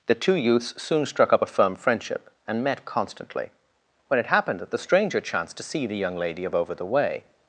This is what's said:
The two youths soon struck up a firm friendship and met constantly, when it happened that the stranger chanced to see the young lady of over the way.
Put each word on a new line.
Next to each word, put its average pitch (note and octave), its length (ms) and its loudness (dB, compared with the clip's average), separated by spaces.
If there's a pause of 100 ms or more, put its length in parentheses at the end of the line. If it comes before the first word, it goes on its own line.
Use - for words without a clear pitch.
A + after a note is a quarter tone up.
The A#2 80 4
two F#3+ 200 2
youths A#2 420 2
soon D3+ 280 0
struck - 260 2
up A2 120 6
a G#2+ 40 2
firm F#2+ 300 2
friendship - 540 -2 (180)
and A2+ 160 -2
met C3+ 220 -2
constantly, - 640 -6 (560)
when B2+ 120 2
it A2+ 60 -2
happened E3 340 0
that F2 120 -10
the B2 60 -2
stranger F3 440 2
chanced E2+ 360 -6
to - 60 -12
see D3 220 -4
the G#2 120 -4
young F#2 200 -2
lady F2 280 -4
of F2 100 -4
over E2+ 180 0
the F2+ 120 -6
way. G2 380 -2 (240)